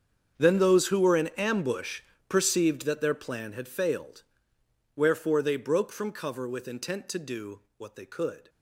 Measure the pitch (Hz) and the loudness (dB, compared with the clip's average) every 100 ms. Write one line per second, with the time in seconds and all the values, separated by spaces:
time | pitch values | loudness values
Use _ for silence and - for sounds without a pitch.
0 | _ _ _ _ 160 190 185 185 180 196 | _ _ _ _ 4 6 6 6 4 2
1 | 185 170 160 - 208 214 135 110 - - | 4 4 0 -2 -2 0 0 -4 -6 -12
2 | _ _ _ 190 185 180 165 139 135 147 | _ _ _ 0 2 2 2 0 -4 -2
3 | 151 147 - 120 113 107 127 - 180 113 | -2 -4 -6 -8 -8 -10 -10 -2 -2 -2
4 | 69 - _ _ _ _ _ _ _ - | -6 -20 _ _ _ _ _ _ _ 2
5 | 151 160 160 151 143 143 120 165 208 - | 2 2 2 2 2 -2 0 0 0 -6
6 | 208 - 151 123 123 123 127 120 - 196 | -8 -6 -8 -6 -6 -8 -8 -10 -8 -8
7 | 196 185 139 117 104 101 _ _ 107 - | -6 -10 -8 -8 -8 -14 _ _ -18 -16
8 | 95 - 160 - _ _ | -16 -6 -6 -6 _ _